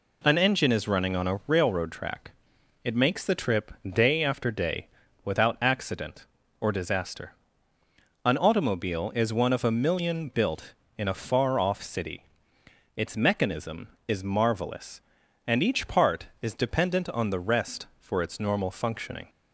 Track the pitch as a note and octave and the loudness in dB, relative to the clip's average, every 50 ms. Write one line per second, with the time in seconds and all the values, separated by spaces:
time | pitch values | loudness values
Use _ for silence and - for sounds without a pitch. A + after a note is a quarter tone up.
0 | _ _ _ _ - D3 D3+ E3+ F#3 G3+ G#3 - D#3+ C3 A#2 G#2+ - G#2+ G2+ F#2 | _ _ _ _ 4 4 4 6 4 4 4 4 4 4 4 2 2 2 2 2
1 | F#2 F#2+ F#2 F2+ F2+ F#2 F#2+ G2+ - - D3+ E3 D#3 B2 F#2+ F2 E2 E2 - - | 2 2 0 0 0 0 -2 -2 -2 0 2 4 4 4 2 0 -2 -4 -6 -8
2 | - - - - _ - _ _ _ _ _ _ _ _ _ _ _ A#2+ A2+ A#2+ | -8 -8 -8 -10 _ -20 _ _ _ _ _ _ _ _ _ _ _ -2 0 2
3 | C3 C#3 C3+ - - - F#3 - - - A2+ G#2+ - - - _ - G2 F2+ G#2 | 2 2 0 -2 -2 -2 -2 -2 0 0 0 0 0 -4 -20 _ -10 -2 2 4
4 | A2+ B2+ D3+ D#3+ D#3 C#3+ C3 - - B2 A2 G#2 F2+ D#2+ D#2 - - _ _ _ | 4 4 4 2 0 -2 -2 -2 -4 -4 -2 0 -2 -2 -2 -4 -8 _ _ _
5 | _ _ _ _ _ G2 G2 - A2 A#2 A2+ - A#2+ B2+ C3 - - - - - | _ _ _ _ _ -2 2 2 2 2 2 2 0 0 0 0 -4 -8 -6 -6
6 | D#2 D2+ - - - _ _ _ _ _ _ _ - G#2+ F#2+ F#2+ F2 - G2+ F#2+ | -8 -10 -10 -16 -20 _ _ _ _ _ _ _ -2 0 0 0 -2 0 -2 -2
7 | F2+ - - - - - - _ _ _ _ _ _ _ _ _ _ _ _ _ | -2 -6 -10 -14 -14 -16 -16 _ _ _ _ _ _ _ _ _ _ _ _ _
8 | _ _ _ _ _ A#2+ B2+ D3+ C#3+ G3+ A3+ G#3 D#3 A#2 G2 F2 F#2 F#2 E2+ E2 | _ _ _ _ _ 2 2 6 4 4 4 4 2 0 -2 -2 -2 -2 -2 -2
9 | G#2+ - - A#2+ A2+ A2 A2+ A2 B2 B2 B2+ B2 - A#2 A2+ A#2 B2+ D#3+ F#3 F3+ | -2 -2 0 0 0 0 0 0 2 2 0 0 0 0 0 0 0 0 0 0
10 | E3+ E3+ E3 E3 D#3+ B2+ - A#2+ G#2+ E2+ D#2+ - - - - _ _ _ _ - | -2 -4 -4 -4 -8 -4 -2 0 0 0 -2 -6 -10 -20 -20 _ _ _ _ -4
11 | G#2 G2 F#2+ - - - B2+ B2+ C3+ C3 C3 A#2+ F#2 G2 G2+ - - - - F#2+ | -4 -4 -4 -4 -4 0 2 2 2 2 2 2 2 0 0 -4 -8 -8 -6 -6
12 | E2 D#2+ D#2+ - _ _ _ _ _ _ _ _ _ - _ _ _ _ _ - | -6 -6 -10 -14 _ _ _ _ _ _ _ _ _ -20 _ _ _ _ _ -6
13 | A2 - - A2 A2+ E3 G#3 - C#3+ G#2 F2 D#2 - E2 D#2 E2+ F#2+ - - _ | -6 -4 -2 2 2 2 2 2 -2 -2 -2 -6 -8 -10 -10 -12 -12 -16 -18 _
14 | _ - G#2+ F#2 F#2+ G2 G2 G#2 A2 A#2 A2+ F#2+ E2 D#2+ F2+ F2+ - - - - | _ -4 -4 -2 -2 -2 0 2 2 2 2 0 -4 -8 -8 -12 -14 -18 -20 -20
15 | _ _ _ _ _ _ _ _ _ - A#2 A#2+ E3 A#3+ C4 - - - - F#3 | _ _ _ _ _ _ _ _ _ 0 0 2 2 0 0 -2 -6 0 2 4
16 | D#3+ G2+ E2+ - - - _ _ - A2+ - - B2 A2+ - D#3 F3 F#3 E3+ F#3 | 4 4 2 -2 -8 -18 _ _ -8 -6 -2 -2 -4 0 2 0 0 2 0 -2
17 | F3 - - A#2 A2+ G#2 F#2+ F2+ F2+ G2+ A#2 A#2 G2+ - - - - - _ _ | -2 -2 -2 -2 -2 0 -2 -2 0 2 2 0 0 -4 -10 -12 -14 -16 _ _
18 | _ - G#2 F#2 E2+ - - - G#2+ G#2 G#2 G2+ F#2+ F#2 - - - A2+ G#2+ - | _ -4 -2 -2 -2 -2 -4 -4 -2 -2 0 0 -2 -4 -4 -4 -4 -4 -4 -6
19 | - - - E2 E2+ - _ _ _ _ | -10 -10 -10 -12 -12 -16 _ _ _ _